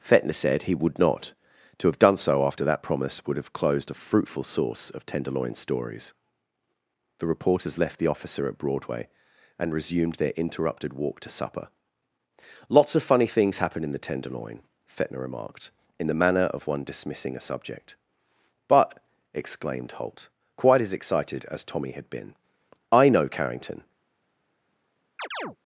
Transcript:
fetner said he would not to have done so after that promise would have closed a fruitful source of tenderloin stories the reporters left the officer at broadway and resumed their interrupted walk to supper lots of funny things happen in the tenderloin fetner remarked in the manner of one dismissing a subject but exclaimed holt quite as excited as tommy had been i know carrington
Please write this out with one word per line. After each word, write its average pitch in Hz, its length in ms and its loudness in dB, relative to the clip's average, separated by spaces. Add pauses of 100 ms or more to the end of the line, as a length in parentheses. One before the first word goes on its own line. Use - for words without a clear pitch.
fetner - 320 4
said 69 280 0
he 92 120 0
would 76 220 0
not - 360 2 (460)
to - 80 2
have 80 120 0
done 101 180 8
so 69 280 2
after 69 180 -2
that 73 200 0
promise 67 420 -4
would 71 120 -4
have - 160 -10
closed 71 360 0
a 78 100 -10
fruitful - 440 0
source - 480 -2
of - 120 -12
tenderloin 65 520 -4
stories 58 580 -6 (1040)
the - 80 -6
reporters 82 540 0
left 80 180 0
the 82 100 0
officer - 400 -2
at 57 120 -8
broadway 65 500 -6 (480)
and 85 160 -2
resumed 82 420 0
their 76 200 -2
interrupted 80 580 -4
walk 69 280 -6
to - 80 -12
supper - 400 -6 (1000)
lots 143 240 6
of 156 80 4
funny 123 240 4
things 101 320 2
happen 85 260 -2
in 73 100 -4
the 67 120 -8
tenderloin 60 560 -8 (260)
fetner - 320 -6
remarked 64 520 -10 (260)
in 85 80 -4
the 78 140 0
manner 92 320 4
of - 160 -6
one 71 160 -2
dismissing 69 520 -4
a - 120 -6
subject - 480 -10 (720)
but - 320 4 (340)
exclaimed 65 600 -6
holt - 360 -12 (280)
quite 131 240 6
as 98 120 -4
excited 76 520 -2
as - 180 -10
tommy 67 280 -6
had 67 200 -14
been 50 240 -12 (560)
i 131 180 8
know 85 180 6
carrington 64 580 -6 (1900)